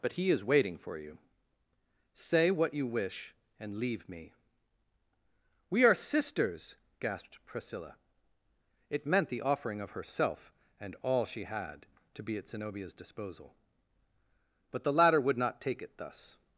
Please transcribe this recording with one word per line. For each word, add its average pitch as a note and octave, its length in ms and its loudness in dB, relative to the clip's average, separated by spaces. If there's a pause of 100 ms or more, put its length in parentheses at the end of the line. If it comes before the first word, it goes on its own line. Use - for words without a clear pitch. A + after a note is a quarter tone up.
But A#2+ 120 -2
he F#3 200 0
is G#2 140 2
waiting G#2+ 320 4
for F2 200 -10
you. D2+ 220 -12 (920)
Say E3+ 380 2
what E3 220 2
you C#3+ 140 -2
wish, A2+ 480 -4 (240)
and G#2 180 -8
leave A#2 300 -4
me.' E2 260 -14 (1400)
'We B3 160 6
are G#3+ 100 10
sisters!' - 800 0 (240)
gasped - 440 -6
Priscilla.... F#2+ 520 -10 (920)
It D3 160 -4
meant E3+ 240 2
the A#2+ 140 -6
offering A#2+ 400 -2
of G2 80 -8
herself, - 600 -4 (300)
and F#2+ 220 -10
all B2 240 2
she G#2+ 160 -10
had, F2 420 -8 (300)
to A2 80 -12
be G#2+ 160 -4
at - 100 -10
Zenobia's G2+ 460 -8
disposal. - 580 -12 (1160)
But B2 120 -6
the C#3+ 100 0
latter D#3+ 280 8
would B2+ 160 2
not A#2+ 240 0
take - 220 -4
it - 160 -16
thus. - 400 -12 (180)